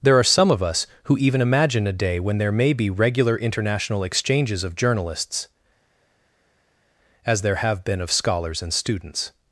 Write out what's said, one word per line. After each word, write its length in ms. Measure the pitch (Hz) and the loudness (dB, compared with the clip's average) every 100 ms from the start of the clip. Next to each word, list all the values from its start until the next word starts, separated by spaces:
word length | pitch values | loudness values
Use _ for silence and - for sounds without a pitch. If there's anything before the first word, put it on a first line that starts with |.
There 140 | 139 131 | 6 6
are 60 | |
some 260 | 117 - 190 | 6 4 4
of 140 | 110 | 4
us 240 | 87 82 - - | 0 -4 -8 -14
who 140 | - 143 | -2 2
even 220 | 135 127 | 2 2
imagine 440 | 123 131 156 120 | 2 2 2 0
a 80 | 101 | -2
day 260 | 92 95 87 | 0 -2 0
when 200 | 95 104 | 0 0
there 120 | 104 | 0
may 220 | 107 135 | 2 2
be 160 | 131 104 | 2 0
regular 480 | 95 117 123 120 113 | 2 0 2 0 0
international 680 | 113 107 104 104 - 104 | -2 -2 -2 -2 -2 -4
exchanges 600 | 92 - - 139 127 98 | -2 -4 0 0 0 -4
of 120 | 92 | -6
journalists, 720 | 85 123 113 85 78 - - - _ _ _ _ _ _ _ _ _ _ _ _ _ _ _ _ _ - | -2 0 0 -4 -8 -8 -8 -10 _ _ _ _ _ _ _ _ _ _ _ _ _ _ _ _ _ -2
as 160 | 107 | 0
there 140 | 101 95 | 0 0
have 280 | 113 104 | -2 -2
been 160 | 101 95 | -4 -4
of 100 | 87 | -2
scholars 520 | - - 87 82 78 | -2 0 -2 -4 -6
and 100 | 85 | -6
students. 600 | - - 101 78 - - _ _ | -4 -4 -6 -6 -10 -10 _ _